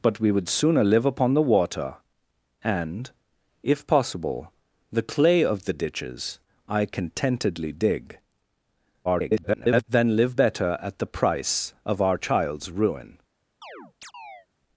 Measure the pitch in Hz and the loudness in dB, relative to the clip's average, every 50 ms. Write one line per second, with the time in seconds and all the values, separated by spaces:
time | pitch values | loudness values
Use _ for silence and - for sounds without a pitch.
0 | - 117 104 - 110 107 101 101 90 - - - - 160 165 135 107 101 107 113 | 4 2 2 4 2 4 4 2 0 -2 -2 2 2 4 4 4 4 4 4 4
1 | 120 139 131 - 131 123 135 147 156 135 110 98 87 - - 90 71 65 - - | 4 0 0 2 0 2 4 2 4 4 4 4 4 2 -2 -6 -6 -8 -8 -14
2 | _ _ _ _ _ _ _ _ _ _ _ _ - 117 101 87 85 80 85 107 | _ _ _ _ _ _ _ _ _ _ _ _ -2 -2 -2 0 -2 -4 -6 -8
3 | 131 - _ _ _ _ _ _ _ _ _ _ - 123 143 - - - 156 143 | -10 -12 _ _ _ _ _ _ _ _ _ _ -2 -2 -2 -2 0 2 2 2
4 | - - - 87 80 73 64 60 - - _ _ _ _ _ _ _ _ - 113 | 2 0 -6 -6 -4 -4 -4 -6 -8 -14 _ _ _ _ _ _ _ _ -4 -4
5 | 110 - - - 147 170 175 175 151 87 107 95 - 98 85 69 82 78 - - | -4 -2 0 2 4 4 4 4 2 0 0 -2 -4 -6 -4 -4 -4 -6 -6 -8
6 | - 64 62 60 - - - _ _ _ _ _ _ - 107 104 107 - - - | -10 -10 -10 -10 -10 -12 -12 _ _ _ _ _ _ -4 -2 -2 -2 -2 -4 -6
7 | 92 82 _ - - 135 127 117 - 104 85 85 80 78 73 82 107 104 85 65 | -6 -6 _ -2 -2 -2 -2 0 -2 -4 -4 -4 -8 -8 -4 0 0 0 0 0
8 | - - - - _ _ _ _ _ _ _ _ _ _ _ _ _ _ _ _ | -6 -14 -20 -20 _ _ _ _ _ _ _ _ _ _ _ _ _ _ _ _
9 | _ 90 90 87 85 64 110 107 - - - - - 117 123 120 117 - 120 120 | _ 0 0 0 0 0 -2 -2 0 -2 -4 0 2 2 2 2 0 2 2 2
10 | 120 117 110 110 120 127 127 123 131 110 - - 101 87 87 - 90 101 - - | 2 4 4 2 2 2 2 2 2 2 2 0 -2 -2 -2 -4 -6 -10 -6 -6
11 | 110 - - - - 98 82 71 67 - - - - - _ _ _ - 104 95 | -8 -6 -2 0 0 0 0 0 -4 -4 -4 -4 -6 -8 _ _ _ -4 0 2
12 | 98 92 92 87 - - 135 101 85 73 76 78 - 95 82 95 107 98 76 65 | 2 2 2 0 -2 -2 0 0 0 -2 -4 -8 -10 -8 -2 0 0 0 0 -4
13 | 57 52 - _ _ _ _ _ _ _ _ _ - - - - 330 - _ _ | -12 -16 -20 _ _ _ _ _ _ _ _ _ -20 -18 -18 -18 -20 -20 _ _
14 | - - - 960 - 233 - 101 95 _ _ _ _ _ _ | -20 -20 -18 -18 -18 -16 -18 -20 _ _ _ _ _ _ _